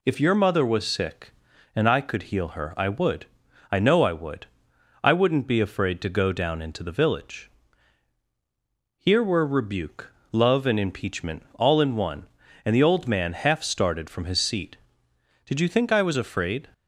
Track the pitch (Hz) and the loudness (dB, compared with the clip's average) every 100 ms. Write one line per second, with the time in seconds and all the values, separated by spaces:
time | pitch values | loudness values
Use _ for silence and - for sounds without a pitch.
0 | - 120 156 208 190 170 123 110 - - | -2 0 2 4 2 2 0 0 -2 -4
1 | 82 - - _ _ _ _ - 110 131 | -6 -8 -20 _ _ _ _ 0 2 2
2 | 139 104 - 98 82 - 76 82 98 98 | -2 -6 -4 -4 -4 -6 -8 -4 -4 -2
3 | 175 80 - _ _ _ _ 98 113 175 | -2 -2 -10 _ _ _ _ 2 4 4
4 | 110 80 80 76 - _ _ _ _ _ | 2 -2 -10 -12 -16 _ _ _ _ _
5 | - 170 190 156 127 117 101 - 95 87 | 2 4 2 2 0 0 0 0 -2 -2
6 | 101 92 95 92 85 82 80 - 87 82 | -2 0 0 0 -4 -4 -8 -10 -8 -2
7 | 156 80 - - - _ _ _ _ _ | 0 -2 -8 -20 -20 _ _ _ _ _
8 | _ _ _ _ _ _ _ _ _ _ | _ _ _ _ _ _ _ _ _ _
9 | - 214 214 170 151 139 107 98 78 - | 2 2 4 0 2 0 0 -6 -6 -12
10 | - _ _ 113 120 135 131 107 95 - | -20 _ _ 2 4 4 2 0 -2 -4
11 | 101 - 85 80 - - 123 156 143 113 | -8 -6 -8 -10 -14 0 2 4 2 0
12 | 90 76 85 _ _ - 110 117 151 180 | -4 -6 -14 _ _ -8 0 4 4 2
13 | 127 101 85 87 143 156 - - 92 82 | 0 -2 -2 -2 -2 0 -4 0 0 0
14 | 80 - 85 90 - 107 - - _ _ | -8 -8 -4 -2 -2 -4 -8 -16 _ _
15 | _ _ _ _ _ 143 175 226 240 214 | _ _ _ _ _ -2 2 2 2 2
16 | 185 139 113 - 87 120 - _ | 2 0 -2 -4 -2 -4 -8 _